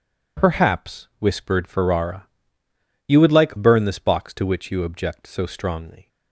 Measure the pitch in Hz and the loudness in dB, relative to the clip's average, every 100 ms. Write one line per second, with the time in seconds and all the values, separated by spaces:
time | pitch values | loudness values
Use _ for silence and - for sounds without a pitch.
0 | _ _ _ - 190 - 151 87 - - | _ _ _ 0 0 2 0 0 -10 -20
1 | - _ 104 - - 92 87 - 90 85 | -20 _ -2 -2 -2 -4 -2 -4 -2 -2
2 | 85 95 _ _ _ _ _ _ _ _ | -4 -10 _ _ _ _ _ _ _ _
3 | - 147 160 156 156 104 110 117 104 - | 2 4 6 4 2 2 4 4 2 -2
4 | - 82 - - 95 90 - 95 85 85 | -2 -2 -4 -6 -4 -4 -4 -6 -6 -6
5 | 85 - - - 90 - 95 85 82 92 | -8 -10 -12 -8 -8 -6 -6 -6 -12 -20
6 | _ _ _ | _ _ _